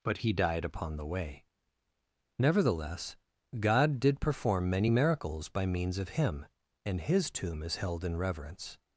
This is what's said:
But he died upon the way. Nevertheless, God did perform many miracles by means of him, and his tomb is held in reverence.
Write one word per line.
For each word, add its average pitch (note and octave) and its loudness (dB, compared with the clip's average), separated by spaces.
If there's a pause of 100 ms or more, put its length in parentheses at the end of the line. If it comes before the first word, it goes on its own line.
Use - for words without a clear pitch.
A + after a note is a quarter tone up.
But A2 -2
he A2+ 2
died E2 0
upon D#2+ -4
the D2+ -6
way. D#2+ -6 (920)
Nevertheless, A#2 0 (440)
God A#2+ 4
did C#3 4
perform G2 2
many G2 4
miracles A#2 0
by F#2+ -2
means F2+ 0
of F#2+ -4
him, E2+ 0 (400)
and F#2 -2
his E3+ 0
tomb D#2+ -4
is D#2+ -6
held E2+ -4
in E2+ -2
reverence. E2 -6 (200)